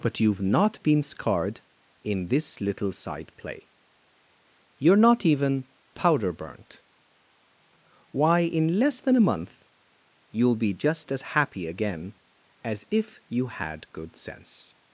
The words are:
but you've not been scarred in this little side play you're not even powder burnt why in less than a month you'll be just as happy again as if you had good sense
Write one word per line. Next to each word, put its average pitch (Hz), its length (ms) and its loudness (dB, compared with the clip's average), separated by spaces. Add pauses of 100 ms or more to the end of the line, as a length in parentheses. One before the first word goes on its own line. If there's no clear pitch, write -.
but - 180 -2
you've 104 220 2
not 135 400 0
been 151 220 2
scarred 95 580 -4 (420)
in 95 240 -2
this 139 320 -2
little 98 320 -2
side 78 460 -10
play - 300 -12 (1120)
you're 196 260 6
not 233 220 4
even 135 400 2 (280)
powder 123 380 2
burnt - 480 -14 (1300)
why 160 280 4
in 165 400 2
less 285 220 0
than 262 140 4
a 226 100 6
month 90 400 -2 (680)
you'll 120 240 2
be 110 160 0
just 151 400 -2
as - 220 -6
happy 117 320 0
again 92 480 -6 (500)
as 110 260 -6
if 214 380 -2
you 123 200 -2
had 78 440 -8
good 80 240 -12
sense - 600 -14 (180)